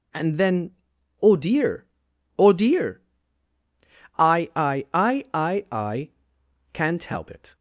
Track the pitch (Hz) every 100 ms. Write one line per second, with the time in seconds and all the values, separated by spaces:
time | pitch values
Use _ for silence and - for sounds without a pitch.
0 | _ 160 165 151 190 180 165 _ _ _
1 | _ _ 214 185 165 277 139 87 _ _
2 | _ _ _ - 196 185 220 349 117 92
3 | _ _ _ _ _ _ _ _ _ _
4 | - - 160 170 170 - 143 139 - 170
5 | 220 277 - 156 156 196 - 113 104 113
6 | 156 _ _ _ _ _ _ - 160 170
7 | - - 80 - - _